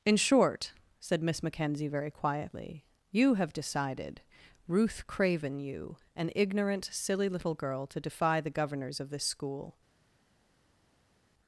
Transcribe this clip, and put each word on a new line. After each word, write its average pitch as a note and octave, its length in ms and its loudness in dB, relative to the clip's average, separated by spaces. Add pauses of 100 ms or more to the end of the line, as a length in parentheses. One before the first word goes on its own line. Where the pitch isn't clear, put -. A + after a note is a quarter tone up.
"In G#3+ 120 6
short," - 560 4 (260)
said E3+ 220 -2
Miss E3 220 -2
Mackenzie D3+ 440 -2
very D3 220 -4
quietly, D3 760 -4 (280)
"you B3 240 6
have F3+ 180 2
decided, - 680 -4 (460)
Ruth G3+ 380 2
Craven D#3 540 0
you, C3+ 380 -8 (180)
an E3 200 -2
ignorant, G3+ 560 0
silly G3 380 -2
little F3 240 -2
girl C3+ 340 -4
to - 120 -8
defy D#3+ 420 0
the D#3 80 -6
governors C#3+ 500 -4
of C3+ 100 -8
this C#3+ 140 -6
school. - 520 -6 (1700)